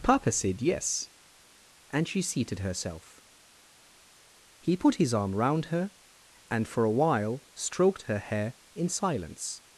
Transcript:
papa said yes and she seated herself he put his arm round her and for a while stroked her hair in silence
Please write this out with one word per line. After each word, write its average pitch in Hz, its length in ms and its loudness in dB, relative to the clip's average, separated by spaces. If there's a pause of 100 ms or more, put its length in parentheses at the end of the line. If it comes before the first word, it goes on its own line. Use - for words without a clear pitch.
papa 254 280 4
said 95 300 0
yes - 480 -2 (800)
and 156 180 0
she 190 140 -2
seated 120 380 -2
herself 90 640 -6 (1400)
he 175 180 0
put 294 180 4
his 131 180 2
arm 101 220 0
round 143 300 2
her 175 260 -2 (600)
and 113 160 0
for - 160 0
a 110 80 4
while 120 520 2 (100)
stroked - 500 0
her 107 160 -2
hair 107 360 -4 (200)
in 170 140 -2
silence - 720 -4 (160)